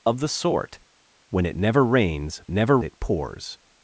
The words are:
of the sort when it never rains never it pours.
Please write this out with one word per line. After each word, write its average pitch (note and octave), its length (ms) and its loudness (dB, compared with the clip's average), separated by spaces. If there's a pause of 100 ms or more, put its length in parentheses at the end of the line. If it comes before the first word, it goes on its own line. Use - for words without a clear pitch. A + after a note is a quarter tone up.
of A#2 140 0
the C#3+ 80 -2
sort - 520 -2 (500)
when F#2 160 2
it E2 100 -4
never A2+ 300 4
rains E2+ 640 0
never A#2 340 2
it - 160 -10
pours. - 580 -6 (260)